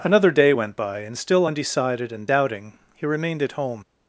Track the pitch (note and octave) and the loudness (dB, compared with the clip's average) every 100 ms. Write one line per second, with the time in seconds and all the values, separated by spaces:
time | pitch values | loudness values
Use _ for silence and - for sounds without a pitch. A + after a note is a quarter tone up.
0 | F3 G#3 F#3+ D3+ C#3+ C3+ G#2+ G2+ G#2 G#2 | 4 4 6 6 6 4 -2 -6 -6 -6
1 | G#2 A#2+ - F#3 E3+ D3+ C3+ - B2+ B2 | -10 -12 0 2 2 -2 -4 -2 -2 -4
2 | A#2+ A2 G#2+ C#3 C3+ G#2 G#2 _ _ _ | -6 -8 0 0 0 -4 -12 _ _ _
3 | D3+ D3+ E3 D#3+ C3+ - C3+ A2+ - _ | -4 -4 -4 -4 -4 -4 -6 -8 -14 _